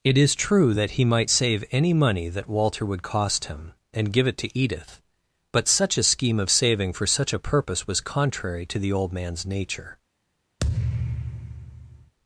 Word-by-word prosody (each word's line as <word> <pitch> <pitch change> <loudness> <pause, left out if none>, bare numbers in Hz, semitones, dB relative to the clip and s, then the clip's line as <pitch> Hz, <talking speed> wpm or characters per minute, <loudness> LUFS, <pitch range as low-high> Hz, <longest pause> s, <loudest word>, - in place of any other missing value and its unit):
It 135 0 +4
is 145 0 +6
true 190 - +3
that 105 -1 -1
he 130 - +1
might 115 -2 +2
save 120 -4 +3
any 155 +7 +2
money 115 - +2
that 100 +3 -8
Walter 110 0 -1
would 100 -3 -5
cost 105 -3 -1
him, 80 +2 -14 0.2
and 105 -2 -3
give 130 +3 +3
it - - -3
to - - -6
Edith, 130 0 -4 0.5
but - - +1
such 195 -1 +4
a - - +1
scheme 120 -5 +3
of 95 -3 +1
saving 110 -7 +4
for 105 +2 -5
such 140 -1 +2
a - - -3
purpose 105 -13 -2
was 95 -3 0
contrary 95 -11 -3
to 110 - -5
the 100 0 -3
old 95 -1 -2
man's 85 -1 -7
nature. 95 -1 -7
105 Hz, 175 wpm, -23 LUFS, 95-130 Hz, 0.5 s, is